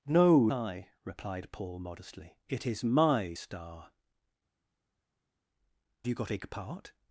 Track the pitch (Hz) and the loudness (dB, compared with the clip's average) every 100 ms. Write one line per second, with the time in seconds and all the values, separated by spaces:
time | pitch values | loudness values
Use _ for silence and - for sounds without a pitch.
0 | 139 160 180 156 110 127 110 90 - _ | 4 6 8 8 6 2 -4 -6 -12 _
1 | - - 101 92 87 - 95 90 90 85 | -12 -10 -8 -8 -8 -10 -8 -8 -10 -10
2 | - - 82 _ _ - 127 107 117 135 | -14 -16 -18 _ _ -6 -4 -2 2 4
3 | 160 127 90 85 - 90 85 82 - _ | 4 2 -2 -8 -10 -12 -12 -14 -18 _
4 | _ _ _ _ _ _ _ _ _ _ | _ _ _ _ _ _ _ _ _ _
5 | _ _ _ _ _ _ _ _ _ _ | _ _ _ _ _ _ _ _ _ _
6 | 120 120 107 98 - - 92 143 - _ | -4 -4 -4 -6 -6 -10 -8 -12 -14 _
7 | _ | _